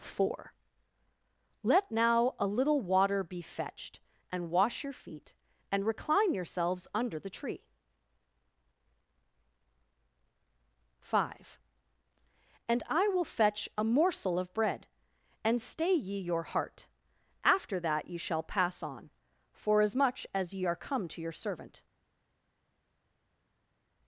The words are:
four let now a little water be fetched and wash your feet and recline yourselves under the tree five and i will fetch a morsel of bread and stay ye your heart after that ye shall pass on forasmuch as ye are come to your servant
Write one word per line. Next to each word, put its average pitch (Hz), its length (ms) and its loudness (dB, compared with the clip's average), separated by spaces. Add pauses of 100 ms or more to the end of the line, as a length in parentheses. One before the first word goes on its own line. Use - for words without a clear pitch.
four - 500 -4 (1080)
let 285 280 2
now 233 480 2
a 202 80 2
little 269 340 2
water 190 420 2
be 175 180 -6
fetched - 580 -10 (320)
and 175 180 -4
wash 185 340 2
your 277 100 -6
feet - 400 -14 (380)
and 196 140 0
recline 311 480 2
yourselves 180 600 -2
under 208 260 -2
the 196 100 -8
tree - 360 -8 (3250)
five - 600 -2 (1080)
and 233 220 0
i 349 180 2
will 370 180 2
fetch - 520 0
a 214 60 0
morsel 226 560 2
of 180 140 -6
bread 208 340 0 (560)
and 233 180 2
stay 349 320 0
ye 202 260 0
your 170 240 0
heart - 440 -4 (560)
after 277 360 2
that 156 280 -2
ye 180 80 -8
shall 160 260 -2
pass 180 400 -2
on 147 280 -8 (420)
forasmuch 214 680 2 (140)
as 190 200 -2
ye 190 100 -4
are 170 120 0
come 180 340 -4
to - 100 -10
your 165 140 -6
servant - 480 -8 (2250)